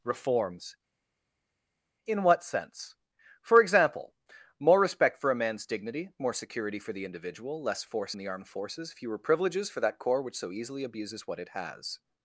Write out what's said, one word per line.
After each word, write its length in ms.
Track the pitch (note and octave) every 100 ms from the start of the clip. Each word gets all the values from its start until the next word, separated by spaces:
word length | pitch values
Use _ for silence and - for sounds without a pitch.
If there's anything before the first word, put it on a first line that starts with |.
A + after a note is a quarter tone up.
"Reforms? 720 | A#2+ - - A#2+ G2 F2 - - _ _ _ _ _ _ _ _ _ _ _ _ -
In 160 | G#3
what 200 | F3+ E3+
sense?" 520 | - A2+ D#2+ - - _ _ _ - _
"For 180 | - A#3
example, 540 | G3+ F#3+ D#3 - - _ _ - - _
more 220 | D3 F#3+
respect 400 | F#3+ - C3+ -
for 80 | C#3
a 60 |
man's 320 | B2 A2+ A2 -
dignity, 420 | A2 A2 C#3 F#3+ _
more 160 | C3
security 460 | A2 - A#2+ G#2 G2+
for 120 | -
the 140 | G2
individual, 560 | F#2+ F2 F2 E2+ B2 D#3
less 220 | B2+ G2
force 340 | - A2 G2
in 60 | G2+
the 100 | G2
armed 220 | F#2+ F#2+
forces, 420 | G2+ G2+ - E3
fewer 300 | - A#2+ G#2+
privileges 500 | - D#3+ F#3 F3 G3+
for 100 | -
that 200 | A2 -
corps 220 | B2 C3
which 140 | B2+ -
so 140 | F#2
easily 320 | G2 A#2 C#3
abuses 420 | C3 A2 G#2 G#2+
what 140 | - F2
it 120 | F2+
has." 500 | G2 E2+ - - - _ _